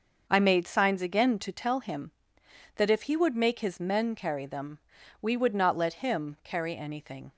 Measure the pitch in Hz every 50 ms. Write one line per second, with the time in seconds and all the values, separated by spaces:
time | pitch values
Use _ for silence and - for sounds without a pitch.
0 | _ _ _ _ _ _ 190 196 202 196 185 180 170 - - 214 196 196 196 180
1 | 180 180 180 202 240 262 233 196 - 202 175 - - 240 254 269 - - 156 143
2 | 147 160 _ _ _ _ _ _ _ _ - - - - _ - 208 202 220 214
3 | - - 302 320 349 320 240 226 226 233 233 - 226 190 175 - 175 185 196 214
4 | 226 233 220 - - 175 147 139 139 139 147 143 139 147 151 147 _ _ _ -
5 | - - - _ - 220 240 240 254 240 202 202 185 180 - 170 170 165 - -
6 | - 262 220 160 151 147 147 _ _ - - 175 165 165 170 - 147 147 151 151
7 | - - 139 135 131 135 _